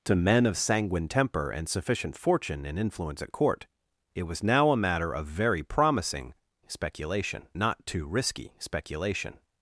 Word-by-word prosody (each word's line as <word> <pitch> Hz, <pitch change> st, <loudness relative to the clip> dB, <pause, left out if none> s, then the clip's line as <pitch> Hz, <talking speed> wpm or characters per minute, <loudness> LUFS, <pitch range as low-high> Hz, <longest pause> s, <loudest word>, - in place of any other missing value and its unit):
To 100 Hz, -, +4 dB
men 105 Hz, +7 st, +6 dB
of 105 Hz, -, 0 dB
sanguine 100 Hz, -7 st, +1 dB
temper 80 Hz, -, +1 dB
and 80 Hz, +2 st, -6 dB
sufficient -, -, -2 dB
fortune 70 Hz, 0 st, 0 dB
and 75 Hz, +6 st, -6 dB
influence 90 Hz, -9 st, -4 dB
at -, -, -8 dB
court, -, -, +1 dB, 0.5 s
it 90 Hz, -, -4 dB
was 85 Hz, -1 st, -6 dB
now 140 Hz, +8 st, +6 dB
a 140 Hz, -, +3 dB
matter 85 Hz, -5 st, +1 dB
of 75 Hz, +1 st, -5 dB
very 100 Hz, +3 st, +1 dB
promising 75 Hz, -, +1 dB, 0.3 s
speculation 95 Hz, +7 st, -4 dB
not -, -, 0 dB
too -, -, -4 dB
risky 115 Hz, -, -2 dB
speculation. 95 Hz, +7 st, -4 dB
90 Hz, 155 wpm, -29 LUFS, 75-110 Hz, 0.5 s, men